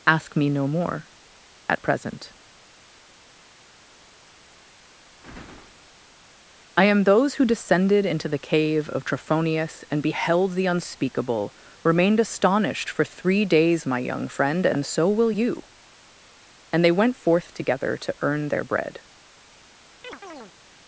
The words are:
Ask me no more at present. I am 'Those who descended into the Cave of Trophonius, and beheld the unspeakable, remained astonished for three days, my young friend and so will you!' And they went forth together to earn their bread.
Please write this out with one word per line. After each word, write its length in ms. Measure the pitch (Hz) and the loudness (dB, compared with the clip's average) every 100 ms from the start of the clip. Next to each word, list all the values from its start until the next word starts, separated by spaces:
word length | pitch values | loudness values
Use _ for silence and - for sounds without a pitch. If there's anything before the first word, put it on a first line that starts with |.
| - | 2
Ask 280 | 160 - | 2 0
me 140 | 165 143 | 0 0
no 180 | 143 139 | 0 -2
more 420 | 160 175 156 - - - - - - - | -2 -2 -6 -10 -20 -20 -20 -20 -10 -4
at 120 | 87 | -2
present. 520 | - 135 - - - - - - - - - - - - - - - - - - - - - - - - - - - - - - - - - - - - - - - - - - - - - - - - | -2 -2 -4 -10 -18 -20 -20 -20 -20 -20 -20 -20 -20 -20 -20 -20 -20 -20 -20 -20 -20 -20 -20 -20 -20 -20 -20 -20 -20 -20 -20 -20 -20 -20 -20 -18 -18 -20 -20 -20 -20 -20 -20 -20 -20 -20 -20 -20 -4 2
I 80 | |
am 180 | 202 202 | 4 6
'Those 320 | 196 208 277 | 6 6 4
who 100 | - | 2
descended 600 | 247 226 - 175 190 202 | 2 2 2 2 4 2
into 220 | 196 156 151 | 2 -2 -2
the 120 | 147 | -6
Cave 500 | - 156 156 156 151 | 0 0 2 0 -2
of 140 | 131 | -6
Trophonius, 800 | - 135 - 156 165 156 160 - - | -4 -6 0 0 2 -2 -4 -8 -4
and 100 | 147 | -2
beheld 520 | 151 - - 175 190 | -2 -4 0 0 0
the 120 | 180 | 0
unspeakable, 880 | 185 175 - - 131 - 127 113 101 - - - | 0 -2 -4 -6 -4 -4 -2 -2 -4 -8 -20 -4
remained 360 | 165 170 185 214 | 0 2 2 2
astonished 720 | 220 - 185 202 170 - - | 0 0 2 2 0 -4 -8
for 160 | - | -4
three 400 | 151 - 180 196 | -4 -2 0 0
days, 400 | 202 160 165 165 | 2 4 4 0
my 140 | 135 123 | -2 -4
young 280 | 123 120 131 | -4 -6 -8
friend 380 | - 139 170 | -2 0 2
and 200 | 175 143 | 0 0
so 240 | 143 - 170 | -4 0 0
will 220 | 208 226 | 2 0
you!' 360 | 202 233 - - - - - - - - - - - - | 0 -4 -4 -12 -20 -20 -20 -20 -20 -20 -20 -20 -20 -4
And 120 | 165 | 2
they 80 | 175 | 4
went 240 | 175 240 247 | 4 0 0
forth 360 | - 170 - | 0 0 0
together 440 | - 147 131 - 127 | -6 -4 -2 -2 -4
to 180 | - - | -6 -4
earn 280 | 147 147 147 | -2 -2 -2
their 160 | - | -4
bread. 360 | - - - - - - - - - - - - - - 508 294 381 302 208 - - - | -2 -4 -4 -12 -20 -20 -20 -20 -20 -20 -20 -20 -20 -20 -20 -18 -18 -18 -20 -20 -20 -20